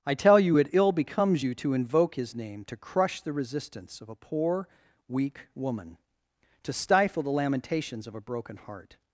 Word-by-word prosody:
I 140 -1 -1
tell 205 +6 +8
you, 175 -6 +4
it 145 -1 +4
ill 195 +1 +5
becomes 155 +2 +1
you 125 -2 -2
to 140 -3 -2
invoke 155 +7 +2
His 120 -3 -7
name 105 -3 -11
to 120 - -11
crush 185 - -1
the 155 - -7
resistance 135 -8 -8
of 110 - -19
a 110 - -14
poor, 170 - -3 0.4
weak 135 +2 -4
woman, 110 -11 -7 0.6
to - - -6
stifle 195 -3 +3
the 140 - -5
lamentations 140 -3 -3
of 115 -1 -14
a 110 - -11
broken 120 +2 -9
heart. - - -17
140 Hz, 185 wpm, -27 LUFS, 120-165 Hz, 0.6 s, tell